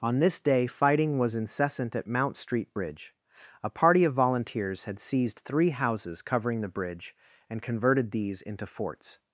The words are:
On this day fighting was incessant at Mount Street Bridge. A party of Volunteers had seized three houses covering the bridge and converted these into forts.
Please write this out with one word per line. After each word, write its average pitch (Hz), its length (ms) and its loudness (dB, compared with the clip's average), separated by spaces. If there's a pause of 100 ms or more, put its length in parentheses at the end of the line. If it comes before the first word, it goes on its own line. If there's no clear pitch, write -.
On 120 140 2
this 170 220 2
day 131 260 4
fighting 147 540 2
was 120 180 2
incessant 120 580 -2
at 120 120 -4
Mount 123 320 -2
Street - 340 -4
Bridge. 82 420 -8 (480)
A 110 60 -6
party 175 380 6
of 143 80 2
Volunteers 120 720 0
had 101 120 -6
seized 127 420 -2
three 165 300 0
houses 113 520 -4
covering 117 400 -2
the 95 120 -6
bridge 87 400 -6 (360)
and 113 120 -6
converted 117 500 0
these 101 280 -4
into 104 260 -10
forts. - 540 -10 (140)